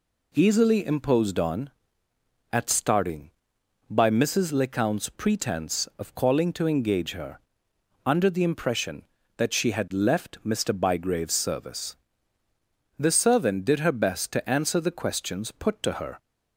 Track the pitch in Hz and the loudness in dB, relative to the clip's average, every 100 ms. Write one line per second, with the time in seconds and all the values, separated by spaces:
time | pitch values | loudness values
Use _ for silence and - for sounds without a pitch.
0 | _ _ _ - 196 214 226 220 165 147 | _ _ _ 2 4 6 4 4 0 -2
1 | 135 120 107 92 82 85 143 _ _ _ | 2 2 2 0 0 -2 -6 _ _ _
2 | _ _ _ _ _ 117 - - - 107 | _ _ _ _ _ -4 0 -2 2 2
3 | 90 78 71 _ _ _ _ _ _ 113 | 0 -6 -14 _ _ _ _ _ _ 2
4 | 113 110 147 196 175 143 131 - 110 107 | 4 4 2 0 0 0 -2 0 -2 -2
5 | - - 208 208 131 82 78 - - - | -6 -4 -2 -2 -2 -4 -4 -6 -8 -8
6 | 107 - 127 139 175 - 160 151 107 95 | -12 -2 2 2 0 -2 0 0 0 0
7 | 82 90 69 - _ _ _ _ _ _ | -2 -8 -12 -14 _ _ _ _ _ _
8 | - 160 190 175 175 160 131 113 - 76 | 0 2 2 2 0 0 -2 -2 -4 -10
9 | - _ _ - 117 - 123 104 95 95 | -16 _ _ -4 -2 0 -2 -2 -2 0
10 | 104 165 - - 107 107 - 101 92 90 | 2 2 -4 -10 -4 -2 -2 0 0 0
11 | 90 85 82 - - 69 64 - - - | -2 -2 -2 -2 -2 -6 -8 -12 -12 -14
12 | _ _ _ _ _ _ _ _ _ - | _ _ _ _ _ _ _ _ _ -2
13 | 151 - 233 240 127 98 98 147 165 123 | 0 4 4 4 2 0 0 2 2 2
14 | 101 92 - - - 135 151 175 170 - | -2 -2 -4 -4 0 0 0 -2 -2 -2
15 | 95 - - 87 110 - - - - - | -4 -4 -6 -6 -8 -4 -4 -2 -6 -4
16 | 71 - _ _ _ | -8 -12 _ _ _